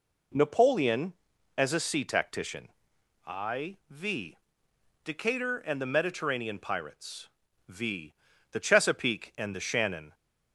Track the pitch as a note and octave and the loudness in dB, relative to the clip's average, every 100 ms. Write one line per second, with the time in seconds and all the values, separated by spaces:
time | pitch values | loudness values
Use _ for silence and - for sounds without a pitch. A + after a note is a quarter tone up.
0 | _ _ _ C3+ D3 - B3+ A#3 B2+ A#2 | _ _ _ 2 2 8 6 6 2 2
1 | F#3 - _ _ _ - C3+ D#3+ - D#3 | -2 -10 _ _ _ 0 2 2 0 -4
2 | B2 F#2+ - - F2 D2+ C2 _ _ _ | 0 0 0 -6 -6 -10 -14 _ _ _
3 | _ _ D#2+ F#2 G#2 B2+ D#3+ G3 _ C#3+ | _ _ -12 -6 -4 -4 -6 -12 _ -10
4 | G3+ E3 E2+ - _ _ _ _ _ _ | -6 -4 -6 -14 _ _ _ _ _ _
5 | - D#3 A3 B3+ B3 B3 - C#3 C3 C#3+ | -10 -4 -2 -2 -4 -6 -4 -4 2 2
6 | F3 F3+ D3+ B2+ A2+ G2+ - F#2+ D2+ - | 0 -4 -2 -2 -4 -8 -4 -4 -4 -14
7 | - - - _ _ _ - F2+ A#2 F#2+ | -14 -14 -16 _ _ _ -20 -6 -4 -4
8 | D#2 _ _ _ _ A2+ - G#3 F#3+ - | -10 _ _ _ _ -8 6 6 6 2
9 | B2+ G#2+ - - G#2+ F#2 - B2 G#2+ E2+ | 0 -2 -6 -6 -4 -4 -2 0 0 -2
10 | D2+ _ _ _ _ | -12 _ _ _ _